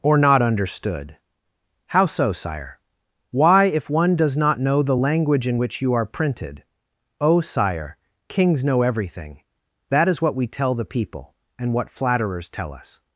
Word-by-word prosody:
"Or 150 +1 +5
not 140 -2 +6
understood." 95 -10 -3 0.7
"How 190 +2 +4
so, 140 - +1
sire?" 75 -6 -8 0.5
"Why, 170 +9 +6
if 155 -7 -1
one 170 +4 +2
does 155 -4 +1
not 150 -1 +1
know 135 +2 +1
the 135 -2 0
language 145 0 +1
in 120 -1 -1
which 120 +1 -3
you 130 -2 0
are 115 -2 +1
printed." 105 - -5 0.6
"Oh, 165 +4 +4
sire, 85 - -2 0.3
kings 175 -8 +2
know 130 -3 +2
everything." 90 - -4 0.5
"That 150 +5 +3
is 175 -3 0
what 160 -4 +1
we 130 -2 -2
tell 130 +2 -2
the 115 -1 -4
people, 115 -7 -7 0.2
and 120 -1 -3
what 120 +1 -2
flatterers 110 -9 -2
tell - - -8
us." - - -17
130 Hz, 165 wpm, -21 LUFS, 110-150 Hz, 0.7 s, not